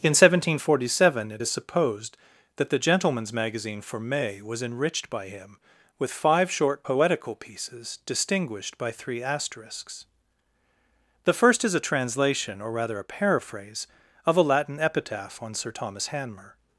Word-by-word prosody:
In 155 Hz, -2 st, +4 dB
seventeen 175 Hz, -2 st, +8 dB
forty 130 Hz, -5 st, +2 dB
seven 115 Hz, -13 st, +4 dB
it 110 Hz, +2 st, -8 dB
is 115 Hz, -1 st, 0 dB
supposed 115 Hz, -, -2 dB, 0.4 s
that -, -, -2 dB
the -, -, +2 dB
Gentleman's 160 Hz, -, +2 dB
Magazine 110 Hz, -2 st, -4 dB
for 110 Hz, +2 st, -9 dB
May 115 Hz, -4 st, -3 dB
was 115 Hz, +4 st, -7 dB
enriched 135 Hz, +7 st, -3 dB
by 105 Hz, -5 st, -7 dB
him 100 Hz, +1 st, -16 dB, 0.4 s
with -, -, -2 dB
five 165 Hz, +4 st, +4 dB
short 145 Hz, -6 st, 0 dB
poetical 155 Hz, +5 st, +1 dB
pieces, 115 Hz, +3 st, -10 dB
distinguished 170 Hz, -, -2 dB
by 120 Hz, -2 st, -4 dB
three 120 Hz, +1 st, -8 dB
asterisks. 130 Hz, -5 st, -6 dB, 1.2 s
The 175 Hz, -, +5 dB
first 245 Hz, +3 st, +6 dB
is 225 Hz, -, +2 dB
a 165 Hz, -, +2 dB
translation, 130 Hz, -5 st, 0 dB
or 110 Hz, +1 st, -7 dB
rather 115 Hz, -2 st, -3 dB
a 100 Hz, -, -9 dB
paraphrase, 110 Hz, -, -2 dB, 0.4 s
of 165 Hz, +2 st, +4 dB
a 180 Hz, -, +8 dB
Latin 145 Hz, 0 st, +1 dB
Epitaph 120 Hz, -9 st, -3 dB
on 110 Hz, -1 st, -10 dB
Sir 115 Hz, +2 st, -4 dB
Thomas 100 Hz, -4 st, -6 dB
Hanmer. 110 Hz, -9 st, -9 dB
120 Hz, 155 wpm, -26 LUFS, 110-155 Hz, 1.2 s, seventeen